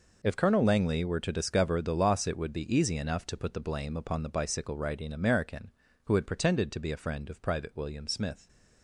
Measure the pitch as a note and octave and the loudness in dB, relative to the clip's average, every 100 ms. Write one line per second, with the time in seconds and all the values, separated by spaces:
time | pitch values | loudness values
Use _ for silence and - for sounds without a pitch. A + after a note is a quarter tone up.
0 | _ _ G#2+ - F#3 G#3+ A2 G#2 F2 D#2+ | _ _ -2 2 4 4 4 4 4 2
1 | F2+ E2 - E2 - G2 E2+ E2+ E2 E2 | 0 0 0 -2 0 2 4 2 0 4
2 | G2 G2 - D#2+ D#2+ D#2 D#2 B2+ C#3+ D#2 | 4 4 0 -2 -4 -4 0 2 2 0
3 | D2+ E2 - - E2 - D2+ D2+ C#2+ D#2+ | 0 -2 -4 -6 -4 -4 -4 -4 -2 -6
4 | - D#2+ D2+ D#2 D2+ - - D2 D2+ D2 | -2 -4 -2 -2 -2 -4 -4 -4 -4 -4
5 | D2+ D2+ G#2 A#2 D#2+ - - _ _ _ | -6 0 2 2 0 -10 -14 _ _ _
6 | - G2+ - - E3 E3+ D#2+ E2 D#2 D2 | 2 2 2 0 2 2 0 -2 -4 -4
7 | E2 D2 C#2+ D#2 - D#2+ D2+ - D2+ D2 | -4 -4 -8 -6 -2 -2 -4 -6 -6 -6
8 | D2 - G2 - _ _ _ _ | -8 -4 -4 -6 _ _ _ _